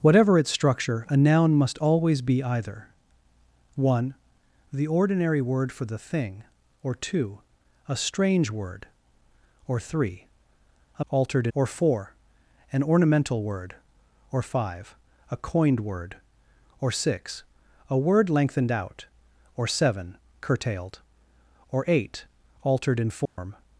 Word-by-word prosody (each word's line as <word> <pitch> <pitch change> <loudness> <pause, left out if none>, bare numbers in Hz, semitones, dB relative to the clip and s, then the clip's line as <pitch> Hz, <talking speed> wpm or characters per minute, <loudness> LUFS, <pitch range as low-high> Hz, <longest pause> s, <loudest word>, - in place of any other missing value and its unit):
Whatever 195 +3 +8
its 150 - +1
structure, 120 -5 +1
a 140 - +3
Noun 155 +3 +6
must 145 -2 +3
always 155 -2 +3
be 130 0 +2
either 115 -4 -5 0.9
(one) 130 -1 +1 0.6
the 145 +2 -1
ordinary 170 -3 +2
word 130 +1 -1
for 135 - -7
the 110 -1 -8
thing, 110 - -5 0.4
or 130 -2 -4
(two) 120 - -4 0.5
a 135 - -3
strange 190 - +2
word, 100 -3 -9 0.8
or 125 -2 -1
(three) 125 - -4 0.7
a 150 - -3
altered, 130 -2 +1
or 135 -3 +1
(four) 125 - -1 0.6
an 135 0 +1
ornamental 150 -7 +3
word, 95 -3 -8 0.6
or 130 - 0
(five) 105 -9 -5 0.3
a - - -5
coined 145 -8 +1
word, 95 -3 -9 0.6
or - - 0
(six) - - -3 0.4
a 135 - 0
word 190 +7 +4
lengthened 140 -4 +2
out, 115 - -5 0.5
or 120 -2 -2
(seven) 100 - 0 0.2
curtailed, 95 -5 -4 0.7
or 135 +1 -1
(eight) 165 -6 0 0.4
altered 130 -2 +1
in 115 -1 -1
form. 100 -7 -8
130 Hz, 125 wpm, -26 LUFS, 115-155 Hz, 0.9 s, Whatever